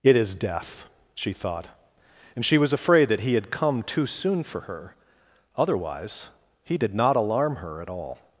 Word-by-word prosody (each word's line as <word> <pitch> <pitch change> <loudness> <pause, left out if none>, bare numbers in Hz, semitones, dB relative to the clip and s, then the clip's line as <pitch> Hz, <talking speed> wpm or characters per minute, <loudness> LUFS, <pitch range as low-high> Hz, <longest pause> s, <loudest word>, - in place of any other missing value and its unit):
"It 135 -1 +9
is 110 -5 +2
Death," - - -6 0.3
she - - -4
thought, - - -7 0.7
and 120 - -1
she 155 - +7
was 145 -1 +3
afraid 155 -1 +6
that 110 - +2
he 125 +1 +1
had 105 -4 -1
come 145 -7 0
too 155 +5 -1
soon 185 +4 -1
for - - -9
her; - - -12 0.6
otherwise - - -2 0.3
he 170 - -2
did 110 - -1
not 125 +5 +4
alarm 125 +6 +1
her 80 -4 -10
at 85 - -12
all. 85 -8 -9
125 Hz, 180 wpm, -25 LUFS, 105-150 Hz, 0.7 s, It